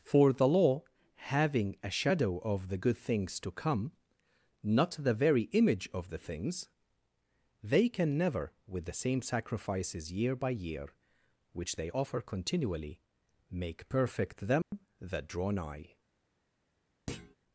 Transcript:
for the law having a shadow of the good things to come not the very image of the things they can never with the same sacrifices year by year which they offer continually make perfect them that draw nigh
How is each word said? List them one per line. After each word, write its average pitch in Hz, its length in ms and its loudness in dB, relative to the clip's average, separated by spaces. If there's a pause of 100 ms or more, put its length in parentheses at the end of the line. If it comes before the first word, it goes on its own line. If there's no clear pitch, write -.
for 143 300 6
the 131 140 4
law 151 360 4 (320)
having 135 680 0
a 98 60 -6
shadow 120 500 0
of 98 300 -2
the 95 80 -2
good 120 200 2
things 104 440 -2
to 95 100 -6
come 139 420 -2 (680)
not 117 360 2
the 135 140 2
very 127 380 4
image 190 420 4
of 90 160 -6
the 80 80 -8
things 90 520 -6 (920)
they 160 260 4
can 160 280 0
never 127 360 -2 (140)
with 90 180 -6
the 87 80 -8
same 127 280 0
sacrifices 95 880 -4
year 117 240 0
by 131 140 -4
year 80 400 -6 (640)
which 87 220 -4
they 82 160 -6
offer 135 320 -4
continually 92 800 -4 (500)
make 90 380 -8
perfect 120 580 -2
them 160 320 0 (220)
that 85 260 -6
draw 92 240 -2
nigh 76 440 -6 (1600)